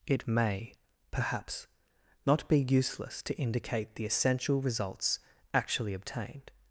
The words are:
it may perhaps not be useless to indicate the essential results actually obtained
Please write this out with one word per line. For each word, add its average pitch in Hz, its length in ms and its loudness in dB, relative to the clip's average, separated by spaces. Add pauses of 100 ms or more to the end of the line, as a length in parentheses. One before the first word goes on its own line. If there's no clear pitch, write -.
it 135 200 0
may 113 460 2 (380)
perhaps - 560 -4 (580)
not 147 220 2
be 151 140 6
useless 131 640 0
to - 120 -4
indicate 113 600 -2
the 113 100 -4
essential 131 560 2
results 113 580 -2 (340)
actually 117 400 0
obtained - 580 -8 (200)